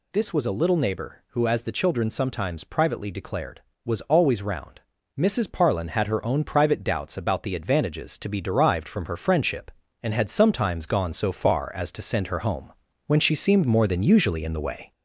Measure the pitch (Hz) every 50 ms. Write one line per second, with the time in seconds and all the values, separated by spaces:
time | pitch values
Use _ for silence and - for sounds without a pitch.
0 | _ _ - 202 220 - - 151 113 117 95 110 156 180 180 170 131 101 95 82
1 | 71 - - _ _ _ _ 123 117 113 117 117 - 120 - - - 139 131 120
2 | 113 110 - - 135 131 - - 104 90 85 80 - _ - - 160 160 120 -
3 | 104 104 87 98 - - - 90 76 64 - - _ _ _ _ _ 117 113 104
4 | - - 151 170 175 143 123 98 98 101 92 73 - - - - _ _ _ _
5 | _ _ _ 131 151 202 - 247 220 - - - 180 156 101 82 85 80 - 113
6 | 104 104 110 104 - 117 127 147 151 - - 147 151 151 147 - 98 107 87 76
7 | 71 - - 98 85 104 95 87 - 101 92 82 78 101 135 156 120 87 78 80
8 | 65 - - - - 107 101 98 82 98 92 123 156 147 90 82 80 - - 104
9 | 82 80 87 - - - 185 160 120 - - - - - - _ _ _ _ _
10 | - 113 110 120 110 101 - - 220 226 - - 110 92 85 82 78 - - 101
11 | 92 85 80 - - 98 87 - - 98 92 76 69 - - 92 90 - - -
12 | - - - 104 95 - 90 80 - 113 87 65 67 - - _ _ _ _ _
13 | _ - 151 156 - - 160 - - - 202 202 160 123 110 113 110 95 90 87
14 | 98 143 214 214 139 101 85 80 78 80 80 78 73 69 - - - _ _ _